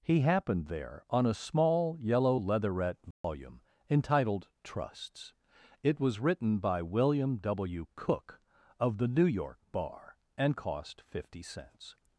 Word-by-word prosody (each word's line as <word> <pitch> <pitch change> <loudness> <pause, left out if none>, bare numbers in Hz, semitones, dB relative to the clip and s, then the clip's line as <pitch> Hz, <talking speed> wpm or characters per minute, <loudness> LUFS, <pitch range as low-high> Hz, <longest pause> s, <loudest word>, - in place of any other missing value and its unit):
He 165 -1 +4
happened 145 - +2
there 80 +1 -9
on 125 0 +4
a 115 - +3
small 160 - +2
yellow 125 +2 +4
leatherette 100 -5 0
volume 65 -5 -9 0.3
entitled 140 -10 +3 0.2
"Trusts." - - -10 0.5
It 145 +2 +2
was 130 -6 +1
written 120 - +2
by 95 -3 0
William 135 +8 +2
W. 95 -5 -3
Cook, - - -3 0.4
of 120 -2 +1
the 120 +3 +1
New 165 +9 +5
York 175 - -2
bar, - - -7 0.2
and 140 +1 +3
cost - - -7
fifty - - -11
cents. - - -14
120 Hz, 135 wpm, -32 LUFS, 100-145 Hz, 0.5 s, New